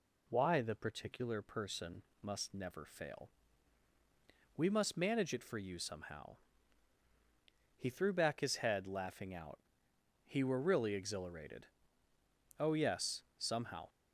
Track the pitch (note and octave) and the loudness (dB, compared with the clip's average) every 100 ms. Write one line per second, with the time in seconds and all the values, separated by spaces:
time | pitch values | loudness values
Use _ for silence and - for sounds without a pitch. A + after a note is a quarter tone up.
0 | _ _ _ A#2 D3 D#3+ A2+ G#2+ - - | _ _ _ 4 6 4 2 -2 -2 -4
1 | - - B2 A2 - - G2 - E2+ F2+ | -10 -4 -2 -2 -2 -6 -4 -6 -6 -10
2 | - _ G#2 G2 - G2 F2+ - D2+ - | -16 _ -6 -4 -4 -6 -6 -6 -12 -10
3 | D2 - - _ _ _ _ _ _ _ | -10 -10 -14 _ _ _ _ _ _ _
4 | _ _ - _ _ - E3+ G#3+ G3 - | _ _ -20 _ _ 0 2 4 2 2
5 | F#3 A#3 F3+ A#2+ - A2+ F#2+ F2 - D#2 | 2 2 2 -2 -4 -6 -4 -6 -6 -6
6 | - D2 - - _ _ _ _ _ _ | -10 -12 -12 -16 _ _ _ _ _ _
7 | _ _ _ _ _ _ _ _ C3 - | _ _ _ _ _ _ _ _ -4 2
8 | G3 F3+ D#3+ - C#3 - A#2+ G2+ F#2+ F#2+ | 2 4 4 4 0 2 2 2 0 -2
9 | F#2 - F#2+ F2 D#2 - _ _ _ _ | -4 -6 -8 -8 -10 -14 _ _ _ _
10 | _ _ _ C#3 C3 C3 D#3 F3 A2 G2+ | _ _ _ 0 2 2 4 4 4 0
11 | F#2+ G2+ F2+ E2+ D2 - - _ _ _ | -2 -4 -4 -8 -10 -12 -14 _ _ _
12 | _ _ _ _ _ - D#3 D#3 C#3 G#2+ | _ _ _ _ _ 0 2 4 2 2
13 | - - _ _ - A2+ A#2 E2+ - _ | -2 -4 _ _ -2 0 -2 -8 -10 _
14 | _ | _